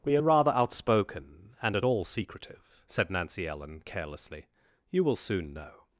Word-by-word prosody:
"We 145 0 +4
are 145 - +4
rather 150 -2 +6
outspoken, 105 - 0
and 110 -3 0
at 120 - +1
all 125 -7 +2
secretive," 80 - -7
said - - 0
Nancy - - -3
Ellen, 75 +1 -10
carelessly, 75 -1 -9 0.4
"you 185 0 +3
will - - +2
soon 85 -9 -2
know." 75 0 -16
100 Hz, 160 wpm, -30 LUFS, 80-130 Hz, 0.4 s, rather